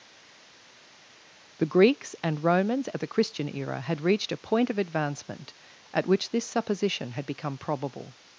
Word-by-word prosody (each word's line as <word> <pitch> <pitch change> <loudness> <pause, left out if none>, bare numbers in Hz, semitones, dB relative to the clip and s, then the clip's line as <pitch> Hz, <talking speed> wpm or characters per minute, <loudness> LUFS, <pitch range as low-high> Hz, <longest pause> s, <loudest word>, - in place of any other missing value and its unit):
The 165 - +2
Greeks 200 - +5
and 155 -2 -2
Romans 195 +10 +3
at - - -6
the - - -4
Christian 220 -10 0
era 135 0 -5
had 155 +2 -3
reached 195 +5 +2
a - - -3
point 240 +3 +1
of 215 - -4
advancement 155 -6 -4 0.4
at - - +1
which 190 +2 +3
this 235 0 0
supposition 205 - -1
had 145 +3 -7
become 145 -1 -6
probable. 140 -1 -6
175 Hz, 150 wpm, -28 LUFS, 150-215 Hz, 0.4 s, Greeks